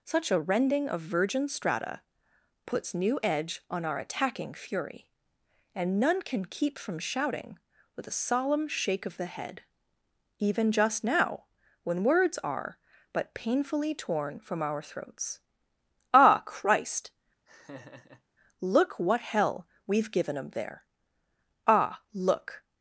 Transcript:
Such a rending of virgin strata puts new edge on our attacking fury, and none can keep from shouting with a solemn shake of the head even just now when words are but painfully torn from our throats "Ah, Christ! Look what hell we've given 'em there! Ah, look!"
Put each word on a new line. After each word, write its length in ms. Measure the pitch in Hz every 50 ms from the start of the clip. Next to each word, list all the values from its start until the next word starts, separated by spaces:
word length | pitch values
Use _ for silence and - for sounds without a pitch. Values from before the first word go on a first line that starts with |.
| _
Such 260 | - - 330 330 -
a 80 | 196 170
rending 500 | 151 175 190 226 269 262 285 285 285 -
of 120 | - 170
virgin 460 | 160 160 - 170 185 202 - 262 285
strata 540 | 277 - - - 180 127 113 - - - - _ _ _ _ _ _ _ _ _ _ _ _ _
puts 280 | - - - - - -
new 260 | 175 180 208 269 302 -
edge 380 | 202 160 147 160 165 - - _ _
on 160 | 185 175 165
our 140 | 160 143 139
attacking 540 | - - - - 277 254 - - 165 - 151
fury, 580 | - - - 196 185 147 - - - _ _ _ _ _ _ _ _ _ _ _ _ _ _ _
and 240 | 196 175 180 190 202
none 220 | 240 302 359 392
can 240 | - - 269 196 185
keep 340 | - - - 294 294 277 -
from 200 | - - 175 160
shouting 600 | - - - 254 285 285 - - - - - - _ _ _ _ _ _ _
with 120 | - -
a 100 | - -
solemn 500 | - - - 247 247 262 277 294 302 311
shake 380 | 294 - - - - 190 196 -
of 120 | 190 -
the 80 | - 175
head 380 | 175 - - - - 185 - - _ _ _ _ _ _ _ _ _ _ _ _ _ _ _
even 320 | 208 202 202 - 220 220
just 320 | 214 214 214 220 214 - -
now 420 | 233 294 349 - - - - _ _ _ _ _ _ _ _ _
when 200 | 170 170 180 196
words 360 | 254 311 359 381 339 - -
are 400 | - 151 135 - - - - _ _ _ _ _ _ _ -
but 200 | 175 - - _
painfully 580 | - - 220 247 277 285 - 311 294 294 311 302
torn 460 | - - - 170 151 147 143 151 -
from 240 | _ - 175 165 156
our 180 | 151 151 147
throats 580 | - - - 135 - - - - - - - - _ _ _ _ _ _ _ _ _ _ _ _ _ _ -
"Ah, 260 | 262 285 214 151 - -
Christ! 640 | - - - - 196 214 - - - - - - - _ _ _ _ _ _ _ _ - - - - 143 131 - - - 127 _ _ 135 _ _ _ _ _ _ _ _ _
Look 400 | 185 185 190 285 370 359 - -
what 220 | 180 175 226 240
hell 440 | - - - 214 196 139 - - - _ _ _ _
we've 240 | - 196 220 220 220
given 260 | - 190 170 - 143
'em 120 | 139 131 -
there! 360 | - - 104 - - - _ _ _ _ _ _ _ _ _ _ _ _ _ _ _ _ _
Ah, 380 | - 220 196 147 - - - _ _ -
look!" 500 | 190 185 185 170 - _ - - - _ _ _ _